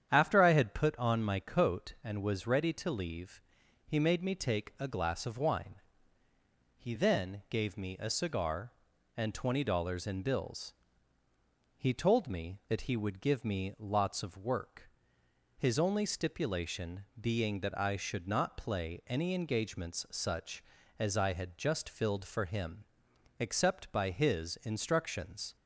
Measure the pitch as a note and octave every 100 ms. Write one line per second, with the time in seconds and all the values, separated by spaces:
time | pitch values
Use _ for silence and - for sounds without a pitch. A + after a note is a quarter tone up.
0 | _ C#3+ D#3 G#3 F3+ D#3 A2 - D#3 -
1 | A#2+ A2+ G#2+ G2 - F3 D3 F2 - -
2 | A2+ G#2 G2+ G2 A2+ C3 E3 D#3 F3+ A2+
3 | F2 E2 F2+ - _ _ _ _ - D3+
4 | D#3 F3 F#3 F#3+ C3+ G#2+ - - C3+ G#2
5 | E2+ E2+ B2 A2+ D3+ G2+ G2 - _ _
6 | _ _ _ _ _ _ _ _ A#2+ A2
7 | A#2 A#2 F#2 G2 - A2+ G#2+ G2 F#2+ F#2
8 | A2 - E3+ A#2+ E2 D#2+ A#2 _ _ _
9 | _ - A2 - B2+ C3 B2+ F2+ F2 F2+
10 | G#2 F#2+ G2 A#2+ E2 - - _ _ _
11 | _ _ _ _ _ _ _ _ C3 B2
12 | F3+ A#3+ F3 F2+ E2 G2 _ A2 - A#2+
13 | G#2 F#2+ C#3 C#3 A2 G2 F#2+ - G#2 G#2
14 | G2 - G2 G2 G#2 A#2+ - - - _
15 | _ _ _ _ _ - C3+ A#2 F3+ G#3
16 | G#3 - D#3+ - C#3+ F2+ E2+ - E2+ F#2
17 | G2+ - A2+ A#2 G#2+ G2+ G2 G2 G2+ G2+
18 | - G2+ F2 A2 E3 - - F#2+ E2 E2+
19 | - B2 F3 F#3 E3 A#2 A2 - E2+ -
20 | - - - E2+ - - - - - -
21 | G#2+ G2 G2 F2+ F2+ - C#3+ D#3 - -
22 | A2 G2+ F#2+ - F#2 G#2+ E2+ F#2 - _
23 | _ _ _ _ A#2 - F3+ - - A2
24 | F#2+ F2 D3 F2 E2+ - A2 G#2+ - E3
25 | - - - G#2 - -